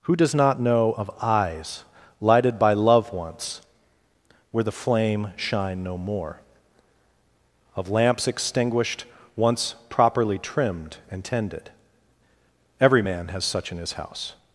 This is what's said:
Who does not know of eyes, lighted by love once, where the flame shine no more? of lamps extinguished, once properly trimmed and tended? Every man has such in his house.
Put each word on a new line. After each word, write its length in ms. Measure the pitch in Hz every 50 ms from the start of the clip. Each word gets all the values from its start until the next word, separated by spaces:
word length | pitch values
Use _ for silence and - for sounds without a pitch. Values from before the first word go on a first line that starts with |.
| _
Who 120 | - 175
does 200 | 170 165 147 -
not 240 | 147 139 139 127 -
know 340 | 120 120 120 117 113 110 110
of 140 | - 104 95 - -
eyes, 640 | - 113 110 107 98 85 80 80 80 - - - - _ _ - - _ _ _
lighted 400 | 104 110 113 120 123 123 117 98
by 140 | 110 107 104
love 400 | 104 107 113 117 117 107 - 101
once, 480 | 90 82 82 80 - - - - - _ _ _ _ _ _ _ _ _ _ _ _ _ _ _ _ _ _
where 120 | - 113 110
the 80 | 107
flame 640 | - - - 131 120 110 110 110 107 104 104 101 87
shine 480 | - - - 123 104 98 95 92 92 92
no 140 | 92 92
more? 440 | 90 90 101 104 98 82 76 - - _ _ _ _ _ _ _ _ _ _ _ _ _ _ _ _ _ _ _ _ _ _ _ _ _ _ _
of 140 | 95 92 92
lamps 380 | 101 110 117 123 123 - -
extinguished, 800 | 127 - - - - - 131 120 123 117 120 117 - - - - - - - - _ _
once 400 | - 113 117 120 - - - - - -
properly 500 | _ - - 120 117 - 127 117 104 98
trimmed 600 | 92 - - - 151 139 107 90 82 78 78 - - _ -
and 160 | 101 95
tended? 460 | 92 - 123 117 107 95 - 82 - - _ _ _ _ _ _ _ _ _ _ _ _ _ _ _ _ _ _ _ _ _ _
Every 220 | 131 131 131 120
man 280 | 101 95 92 87 87 87
has 160 | 92 92 -
such 280 | - - 95 - -
in 60 | 90 85
his 160 | 85 - -
house. 400 | - 76 - - - - - - _ _ _